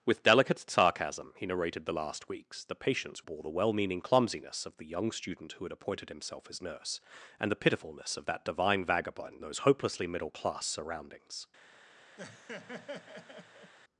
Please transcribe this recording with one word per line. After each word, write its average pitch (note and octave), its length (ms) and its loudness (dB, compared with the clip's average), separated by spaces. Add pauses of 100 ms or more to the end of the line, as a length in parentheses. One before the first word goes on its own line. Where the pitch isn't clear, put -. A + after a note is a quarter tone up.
With A2+ 200 2
delicate A#2 340 10 (100)
sarcasm - 680 4
he - 80 -6
narrated F2 400 -2
the E2+ 80 -2
last D#2 340 -6
weeks, - 380 -10
the - 80 -10
patience - 500 -2
bore D2+ 220 -12
the D2+ 60 -8
well F#2 240 2
meaning F#2+ 300 0
clumsiness - 640 2
of - 100 -14
the D#2+ 80 -16
young F2+ 280 -2
student E2 400 -10
who - 120 -10
had E2 80 -8
appointed - 380 -6
himself - 380 -12
his - 120 -12
nurse, - 400 -8 (400)
and G#2+ 100 0
the G#2 60 2
pitifulness - 640 -2
of D2+ 80 -10
that - 180 -4
divine F#2 400 2
vagabond E2 580 -2
those D2+ 180 -8
hopelessly A2 480 2
middle F2 240 -6
class - 340 -4
surroundings. D2+ 800 -10 (2500)